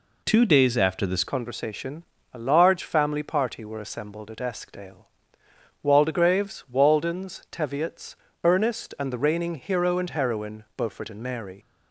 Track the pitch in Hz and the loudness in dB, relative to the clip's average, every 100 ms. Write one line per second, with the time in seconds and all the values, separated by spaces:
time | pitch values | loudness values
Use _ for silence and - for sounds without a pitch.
0 | _ _ - 214 220 143 131 117 95 - | _ _ 2 4 6 6 6 4 2 2
1 | 95 92 - 135 120 - 117 104 131 151 | -2 -2 -2 -4 -4 -6 -8 -6 -8 -10
2 | - _ _ 120 117 156 185 185 - 160 | -14 _ _ -8 0 4 6 4 0 0
3 | 147 147 147 151 127 - 107 107 104 - | 0 -2 -2 -2 -2 -4 -10 -10 -8 -10
4 | 104 104 107 110 123 120 - 113 98 92 | -10 -12 -12 -6 -6 -6 -14 -14 -14 -16
5 | 90 _ _ _ _ _ _ _ 143 143 | _ _ _ _ _ _ _ _ 4 6
6 | 151 151 170 185 202 - - 127 143 151 | 4 2 2 2 -2 -10 -4 4 4 4
7 | 170 175 190 - _ - 147 143 160 - | 0 -4 -8 -12 _ -4 -4 -2 -4 -6
8 | - - _ _ 165 185 220 220 - - | -20 -20 _ _ 2 4 0 -4 -12 -6
9 | 139 120 147 170 170 160 - 185 180 180 | -4 0 0 2 -2 -6 -2 0 0 0
10 | 175 139 131 110 107 107 - - 117 - | -2 -2 0 0 -4 -10 -14 -4 -4 -4
11 | 110 104 123 123 101 95 _ _ _ | -10 -8 -6 -6 -8 -14 _ _ _